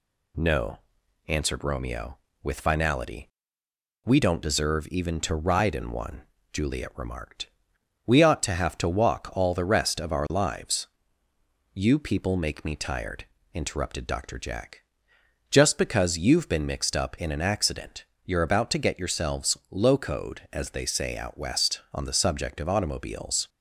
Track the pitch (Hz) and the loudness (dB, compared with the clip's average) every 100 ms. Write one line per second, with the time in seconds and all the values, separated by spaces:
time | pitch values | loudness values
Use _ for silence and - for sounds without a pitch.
0 | _ _ _ - 82 73 53 - _ _ | _ _ _ -2 2 2 0 -8 _ _
1 | _ _ - 78 69 65 73 67 64 58 | _ _ -4 -2 -2 -4 -2 -2 -4 -8
2 | 55 - _ _ - 69 80 78 80 67 | -10 -14 _ _ -6 -2 0 2 2 -2
3 | 60 60 - _ _ _ _ _ _ _ | -6 -10 -16 _ _ _ _ _ _ _
4 | 107 139 101 85 78 73 76 78 76 90 | 2 4 4 2 -2 0 0 -2 -2 -4
5 | 85 82 - 80 85 90 107 69 57 58 | -2 -4 -2 -2 2 2 2 -2 -6 -6
6 | 57 - - _ _ - 71 64 58 - | -8 -12 -18 _ _ -4 -2 -4 -8 -8
7 | 60 58 - - - _ _ _ _ _ | -10 -10 -14 -14 -16 _ _ _ _ _
8 | - 131 160 143 - 87 82 - 87 95 | 4 8 8 4 -2 0 -2 0 -2 2
9 | 113 62 - 95 92 90 90 104 - - | 2 2 -6 -2 0 0 2 2 2 -4
10 | 80 76 76 90 87 53 - - - _ | -2 -2 0 0 -2 -4 -6 -6 -6 _
11 | _ _ _ _ _ _ _ 95 104 147 | _ _ _ _ _ _ _ 0 2 2
12 | - 98 95 92 78 - 80 73 - 64 | 2 0 2 0 0 -2 -6 -6 -4 -4
13 | 50 - - _ _ 87 71 76 65 67 | -6 -10 -16 _ _ -6 -4 -4 -4 -6
14 | 60 60 - - - 57 - - _ _ | -6 -6 -6 -10 -8 -8 -10 -20 _ _
15 | _ _ _ _ _ 135 147 - - 107 | _ _ _ _ _ 6 8 4 0 2
16 | 90 85 95 170 - 82 71 67 - 73 | 2 4 6 4 4 -2 0 -2 -2 0
17 | 65 - 82 71 90 104 - - 69 - | -2 -4 -4 0 0 0 -2 -2 -12 -18
18 | - _ - 87 82 101 117 165 117 - | -20 _ -2 0 2 2 2 0 0 -2
19 | 90 - 80 69 - - _ - 120 135 | -4 -2 -2 -2 -2 -4 _ 2 4 4
20 | - 62 57 - - - 69 65 64 - | 0 -4 -6 -12 -10 -6 -6 -6 -4 -4
21 | 65 57 58 - 67 - - - _ - | -4 -6 -8 -8 -6 0 0 -2 _ -8
22 | 67 - 95 71 64 - 76 104 82 65 | -2 2 2 0 -6 -4 -2 0 0 -4
23 | 58 53 - - - _ | -8 -10 -4 -4 -4 _